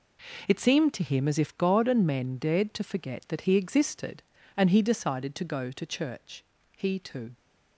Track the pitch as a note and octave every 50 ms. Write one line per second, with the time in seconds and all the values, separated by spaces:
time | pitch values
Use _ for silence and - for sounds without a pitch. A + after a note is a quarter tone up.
0 | _ _ _ _ - - - - - - G3 - - A#3+ C4+ D4 D#4+ D4 - -
1 | E3 - C#3 C3 C#3 D3+ C#3+ D#3+ D3 - _ - F3 F3 F#3+ A3 A#3 B3 B3+ A#3
2 | F#3+ D#3 C#3 C3 B2+ B2+ C3 B2 - D#3 D#3+ F#3 G#3+ G#3+ _ - G3+ - - F#3
3 | - C3+ B2 - - - D#3+ - - F#3+ F#3+ G3+ F#3 F3+ - C#4 D4 - - -
4 | - - - - _ _ _ _ - - _ - G3 F3 F3+ A3 G#3 A3+ A#3 -
5 | - D#3 C3+ C3 C3 C#3+ C#3+ - F3+ D#3 D#3 C3+ B2+ B2 C3 - E3 - - -
6 | E3+ C3 A#2 - _ - - - _ _ _ _ _ _ _ _ - G3 F#3+ F#3+
7 | _ - - C#3 A2+ A2+ A#2+ _ _ _ _ _ _ _ _